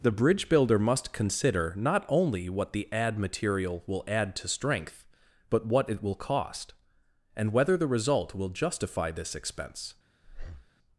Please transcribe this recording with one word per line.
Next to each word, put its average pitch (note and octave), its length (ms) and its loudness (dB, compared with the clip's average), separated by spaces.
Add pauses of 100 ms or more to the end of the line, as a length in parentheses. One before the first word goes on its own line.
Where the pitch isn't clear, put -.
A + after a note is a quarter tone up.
The A#2+ 100 6
bridge C3 380 2
builder B2+ 300 6
must A#2+ 340 0
consider F2+ 640 0
not C#3+ 320 0
only B2+ 400 2
what F#2+ 240 -2
the G#2 180 -2
add A2 280 0
material F#2+ 680 -2
will F#2+ 220 -4
add G#2 300 -2
to - 100 -8
strength, A2+ 580 -4 (460)
but A2+ 160 2
what A#2+ 240 2
it G2+ 100 -4
will G2+ 140 -2
cost, - 580 -4 (600)
and G#2+ 180 -2
whether D3 240 4
the E3 80 2
result A#2+ 480 0
will F#2+ 160 -4
justify F2+ 600 -2
this E2 240 -8
expense. - 580 -10 (1040)